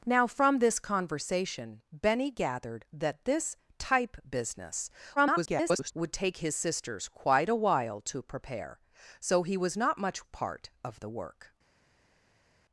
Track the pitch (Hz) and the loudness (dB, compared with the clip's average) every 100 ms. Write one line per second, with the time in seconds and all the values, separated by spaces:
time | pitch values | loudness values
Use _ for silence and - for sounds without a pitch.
0 | 240 247 240 - 277 269 233 - - 202 | 2 2 2 4 4 6 4 2 -2 -2
1 | 175 151 - 180 185 - 113 110 _ 151 | 0 -4 -2 -2 -2 -6 -10 -14 _ 0
2 | 208 233 277 240 160 127 120 113 - 151 | 2 2 0 0 -2 -2 -6 -10 -10 -2
3 | 151 - - 294 - - _ _ - 262 | -2 -2 0 0 0 -8 _ _ 2 2
4 | 247 - 139 127 113 - 87 - - - | 2 -8 -6 -4 -4 -8 -8 -8 -8 -14
5 | - 285 285 330 165 160 330 208 160 160 | -4 2 4 4 2 0 2 0 0 -4
6 | 165 - 190 - 151 151 175 151 - 98 | -4 0 -2 0 -2 0 -2 -2 -6 -8
7 | - - 143 135 175 226 208 156 117 104 | -10 -4 4 4 6 2 4 4 2 -4
8 | - 135 - 127 - 113 73 - _ _ | -6 -8 -8 -10 -8 -8 -8 -14 _ _
9 | - - - 180 175 190 180 202 254 - | -20 -10 0 2 2 0 -2 0 0 0
10 | 196 - - - 101 78 - _ 127 107 | -2 -4 -14 -6 -6 -6 -14 _ -12 -10
11 | 107 113 80 _ - _ _ _ _ _ | -10 -8 -8 _ -20 _ _ _ _ _
12 | _ _ _ _ _ _ _ | _ _ _ _ _ _ _